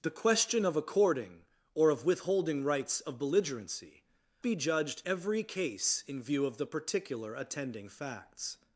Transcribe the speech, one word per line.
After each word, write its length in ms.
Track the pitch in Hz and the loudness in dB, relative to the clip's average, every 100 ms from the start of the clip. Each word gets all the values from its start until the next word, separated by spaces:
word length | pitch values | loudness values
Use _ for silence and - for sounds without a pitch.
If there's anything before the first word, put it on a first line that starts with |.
The 80 | 160 | -4
question 540 | - 226 220 - 233 | 0 4 4 4 2
of 100 | 190 | 2
according 680 | 151 147 196 202 135 98 87 - _ _ | 0 0 4 4 4 -4 -14 -20 _ _
or 160 | - 156 | 4 4
of 140 | 123 | 6
withholding 580 | 139 180 175 190 160 143 | 2 2 2 2 2 0
rights 380 | 139 143 127 - | 2 0 0 -4
of 180 | - 120 | -4 -4
belligerency 800 | 139 185 160 123 92 - 110 - _ _ _ _ | 2 2 2 -6 -8 -10 -12 -20 _ _ _ _
be 140 | 247 190 | -2 0
judged 460 | 151 160 147 - | 2 0 0 -4
every 380 | 175 185 190 214 | -4 -2 0 -2
case 640 | 214 185 160 98 - - - | -2 -4 -4 -2 -2 -2 -4
in 160 | 139 | -8
view 240 | 117 143 139 | -2 0 0
of 120 | 117 | 0
the 80 | 147 | -4
particular 680 | 160 156 196 - 120 110 | -4 -2 -4 -2 -6 -6
attending 540 | 123 135 147 135 110 101 | -8 -8 -6 -6 -8 -12
facts. 720 | - 143 110 - - - - _ | -10 -8 -8 -14 -12 -12 -12 _